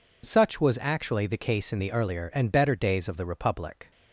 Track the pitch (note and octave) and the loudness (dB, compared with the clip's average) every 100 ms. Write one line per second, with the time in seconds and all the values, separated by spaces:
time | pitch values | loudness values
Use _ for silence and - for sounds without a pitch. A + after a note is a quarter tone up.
0 | _ _ - A3 A3 - D3 A#2 C#3+ D#3 | _ _ 0 4 4 4 2 2 -2 -4
1 | - A2 G2+ A2 - G#2+ - G#2 F#2+ A#2 | -2 -2 0 -2 0 0 0 -2 -2 0
2 | G#2 F2 E2+ C#3 A#2 C#3 C#3+ A#2+ G#2 F#2+ | -2 -2 -4 -2 2 4 2 2 2 0
3 | F2 E2+ F2 E2+ - - D#2+ - - _ | -2 -6 -6 -2 -2 -2 -8 -12 -20 _
4 | _ | _